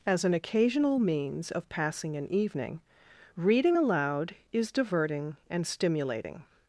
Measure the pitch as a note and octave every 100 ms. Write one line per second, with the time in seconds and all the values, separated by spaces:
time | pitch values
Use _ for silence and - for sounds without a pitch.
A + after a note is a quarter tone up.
0 | - F3+ F#3 F3 - A3 A#3+ C4 C#4+ C4+
1 | G3 D3+ C#3 D3 E3 F3 - - D#3 -
2 | D#3+ D3 C#3+ G3 G#3 C#3+ A#2+ D#3+ _ _
3 | - - - - F3 A#3 E4+ F4 C#4 E3
4 | C#3+ C#3+ E3+ - _ A3+ A3 - A#3 F3
5 | D#3 D3 D3+ C#3+ _ F3 E3 - F3+ D#3
6 | C3+ A2+ E2 E3 - _